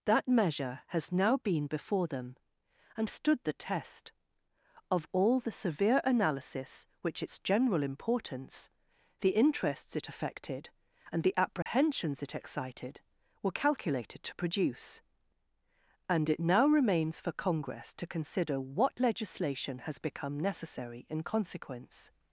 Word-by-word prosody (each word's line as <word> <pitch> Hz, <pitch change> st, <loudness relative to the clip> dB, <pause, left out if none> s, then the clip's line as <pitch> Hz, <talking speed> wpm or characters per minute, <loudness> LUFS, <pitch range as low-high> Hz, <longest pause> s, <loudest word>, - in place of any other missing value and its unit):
That 215 Hz, +4 st, +5 dB
measure 150 Hz, -, +2 dB
has 165 Hz, 0 st, -1 dB
now 200 Hz, +8 st, +5 dB
been 165 Hz, -, 0 dB
before 175 Hz, +5 st, -1 dB
them 130 Hz, -4 st, -7 dB, 0.6 s
and 220 Hz, -1 st, 0 dB
stood 305 Hz, 0 st, +2 dB
the -, -, -1 dB
test -, -, -5 dB, 0.8 s
of 175 Hz, -3 st, +1 dB
all 220 Hz, +8 st, +5 dB
the 230 Hz, -, -3 dB
severe 200 Hz, -, +2 dB
analysis 150 Hz, -, 0 dB
which -, -, -3 dB
its -, -, -4 dB
general 200 Hz, -, +3 dB
importance, 140 Hz, -, -3 dB, 0.5 s
the 190 Hz, -, +5 dB
interests 255 Hz, +10 st, +2 dB
it -, -, -3 dB
affected, -, -, -6 dB, 0.4 s
and -, -, 0 dB
the 375 Hz, +1 st, +4 dB
apprehensions 245 Hz, -, +1 dB
it 145 Hz, -, -4 dB
excited 130 Hz, -1 st, -6 dB, 0.4 s
were 195 Hz, -, +2 dB
calculated 170 Hz, -, 0 dB
to -, -, -4 dB
produce, 175 Hz, -6 st, -1 dB, 1.1 s
and 160 Hz, -3 st, +2 dB
it 155 Hz, +2 st, +2 dB
now 190 Hz, +11 st, +6 dB
remains 190 Hz, -, +4 dB
for 175 Hz, -, -3 dB
Congress 160 Hz, -5 st, -3 dB
to 175 Hz, -, -6 dB
consider 160 Hz, -3 st, -1 dB
what 180 Hz, -, +1 dB
legislation 150 Hz, -, 0 dB
has 150 Hz, +1 st, -6 dB
become 145 Hz, -1 st, -5 dB
necessary 140 Hz, -9 st, -4 dB
in 155 Hz, +1 st, -3 dB
consequence. 175 Hz, -, -4 dB
170 Hz, 130 wpm, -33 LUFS, 145-220 Hz, 1.1 s, now